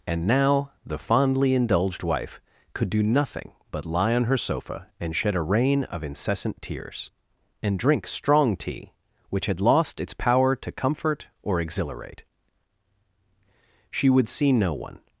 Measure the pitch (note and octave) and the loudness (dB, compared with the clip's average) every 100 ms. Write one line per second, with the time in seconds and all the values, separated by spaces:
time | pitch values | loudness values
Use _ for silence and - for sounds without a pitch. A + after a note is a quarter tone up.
0 | - E2+ F2 C3+ C#3 C#3+ C#3 _ - D2+ | -2 -2 2 2 4 2 -2 _ -8 -8
1 | - A#2 C3+ C3 C3+ B2+ A#2 F2+ F#2+ F2+ | 2 2 4 2 2 2 4 2 2 -2
2 | E2+ D2 A#1 - _ _ _ - G2+ G#2+ | -2 -2 -4 -12 _ _ _ -6 -2 0
3 | G#2 C3 D3 - - _ _ D#2 D#2+ E2+ | 2 2 0 -4 -6 _ _ -6 -2 0
4 | G#2 A#2+ A#2 C3 - B1+ - - - _ | 2 2 2 0 0 -4 -4 -10 -10 _
5 | E2+ D#2+ G#2 F#2 D#2+ G#2+ C3 C#3 - E2 | -4 0 0 0 2 2 4 2 -2 -6
6 | D2 C#2 - G2+ A2+ - - D2+ - - | -6 -4 -2 -2 -4 -6 -8 -8 -8 -12
7 | - _ _ _ _ _ G#2 F#2+ A#2+ C#3 | -14 _ _ _ _ _ -2 2 2 2
8 | - - - D3+ C3+ F#2 - A#1 - _ | 0 -2 2 4 4 0 -6 -8 -14 _
9 | _ _ _ G2 - F2 G#2+ C#3+ D#3+ - | _ _ _ -4 -2 0 2 4 0 -4
10 | F2+ - B2 B2+ C3 C3+ - - C3 D3+ | -6 -2 0 2 2 0 -6 -4 -2 -2
11 | D#3 D3+ - _ - F2 E2 F2 D2+ A#1+ | -4 -6 -10 _ -2 0 0 -4 -4 -6
12 | A1+ - _ _ _ _ _ _ _ _ | -12 -16 _ _ _ _ _ _ _ _
13 | _ _ _ _ _ _ _ _ _ - | _ _ _ _ _ _ _ _ _ 0
14 | C3+ C3 A#2 - C#3+ B2+ F#2 C#2 G#1+ G1+ | 4 4 2 0 2 4 2 -2 -8 -14
15 | _ _ | _ _